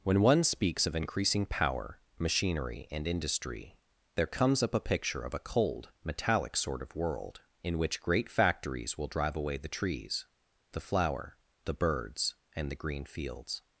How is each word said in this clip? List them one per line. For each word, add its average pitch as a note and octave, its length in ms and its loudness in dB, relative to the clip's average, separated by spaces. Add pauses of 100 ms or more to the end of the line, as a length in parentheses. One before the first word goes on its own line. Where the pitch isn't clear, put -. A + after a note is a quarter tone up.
When G2 180 6
one C#3+ 220 8
speaks - 440 2
of E2+ 80 -4
increasing G2 500 0
power, B1+ 560 -2 (160)
machinery, D#2+ 720 0
and D2+ 180 -4
industry D2+ 720 -4 (380)
there E2+ 120 2
comes C3+ 340 2
up B2 120 0
a A2 60 2
picture - 420 -2
of B1+ 120 -6
a D2 60 -4
cold, C#2+ 500 0 (140)
metallic F#2 540 0
sort C2 240 -2
of B1+ 140 -12
world D2 460 -4 (220)
in E2+ 140 0
which D#2+ 240 0
great F2 280 2
factories C2+ 680 0
will D2 100 -4
drive D2 280 0
away D2 220 -2
the C#2 100 -8
trees, D2+ 580 -4 (460)
the E2 80 -4
flower, E2 580 0 (280)
the D#2 80 -2
birds, C2 600 0 (200)
and D2 160 -2
the C#2 40 -4
green C#2+ 300 -4
fields. B1 560 -8 (200)